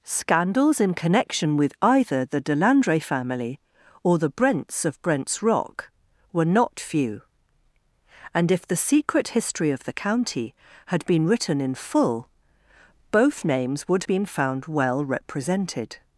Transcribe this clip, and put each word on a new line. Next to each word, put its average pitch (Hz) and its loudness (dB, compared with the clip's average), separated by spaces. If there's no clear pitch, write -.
Scandals 196 0
in 190 2
connection 170 0
with 143 2
either 214 2
the 143 -4
Delandre 170 2
family 127 -4
or 175 4
the 151 0
Brents 226 -2
of - -4
Brent's 143 -2
Rock, - -2
were 165 2
not 208 2
few; 123 -4
and 170 2
if 185 0
the 180 -2
secret - 0
history 180 -2
of 131 -4
the - -8
county 202 -2
had 175 -2
been 160 4
written 170 0
in 131 -2
full 127 0
both 254 2
names 131 -2
would 185 0
been 196 0
found 135 -4
well 143 0
represented. 139 -4